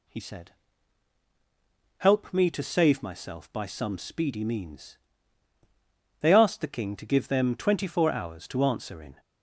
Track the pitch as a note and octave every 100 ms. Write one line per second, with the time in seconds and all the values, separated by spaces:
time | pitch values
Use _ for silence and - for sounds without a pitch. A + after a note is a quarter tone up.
0 | _ A2+ - F#2+ E2+ _ _ _ _ _
1 | _ _ _ _ _ _ _ _ _ _
2 | G3 G#3 - F3+ F3+ - C#3 - E3 C#3
3 | G2 F2 - E2 - A2 G2+ - A2 F#2+
4 | - - D#3 G#2+ G#2+ A#2 E2 D2 - -
5 | _ _ _ _ _ _ _ _ _ _
6 | _ _ D#3 G3 A3 - C#3+ - G2+ G#2
7 | A2 C#3 - C3+ B2+ A#2 - G#3 F#3 -
8 | D#3+ C3 E2+ E2 - B2+ C#3 A#2 - E2+
9 | D2 C2+ _ _